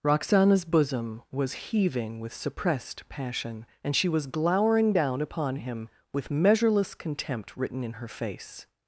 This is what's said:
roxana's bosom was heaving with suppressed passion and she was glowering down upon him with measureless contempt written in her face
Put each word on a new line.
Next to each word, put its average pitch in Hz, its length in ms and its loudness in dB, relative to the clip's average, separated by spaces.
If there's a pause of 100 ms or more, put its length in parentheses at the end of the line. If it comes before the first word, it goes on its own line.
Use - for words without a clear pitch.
roxana's 190 600 4
bosom 127 560 2 (100)
was 135 380 -4
heaving 127 500 0
with 113 140 -8
suppressed - 720 -4
passion 120 600 -6 (160)
and 143 120 -2
she 185 140 0
was 156 160 0
glowering 202 720 2
down 135 280 2
upon 135 360 -2
him 113 320 -6 (240)
with - 180 -4
measureless 208 640 4
contempt 139 640 -6
written 127 260 -2
in 113 120 -6
her 113 120 -10
face - 600 -8 (220)